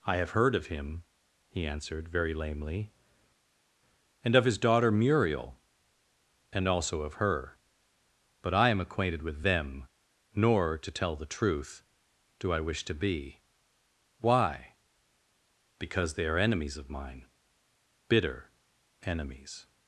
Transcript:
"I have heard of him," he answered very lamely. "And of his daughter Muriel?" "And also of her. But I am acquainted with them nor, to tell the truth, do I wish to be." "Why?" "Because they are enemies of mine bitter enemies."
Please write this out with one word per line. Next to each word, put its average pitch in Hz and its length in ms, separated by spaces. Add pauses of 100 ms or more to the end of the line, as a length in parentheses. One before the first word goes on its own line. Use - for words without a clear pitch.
"I 92 140
have 87 140
heard 117 240
of 82 120
him," 78 360 (460)
he 87 160
answered 78 440
very 82 240
lamely. 78 580 (1300)
"And 120 100
of 123 100
his 117 140
daughter 117 320
Muriel?" 104 720 (920)
"And 95 140
also 87 340
of 76 140
her. 80 420 (880)
But 87 100
I 110 160
am 101 120
acquainted 85 420
with 78 220
them 71 440 (480)
nor, 101 420
to - 140
tell 85 240
the 76 100
truth, 76 580 (560)
do 90 140
I 80 80
wish 78 240
to 82 100
be." 76 460 (800)
"Why?" 107 540 (1040)
"Because 80 360
they 82 120
are 80 100
enemies 87 400
of 69 120
mine 67 380 (840)
bitter 82 420 (520)
enemies." 71 640 (200)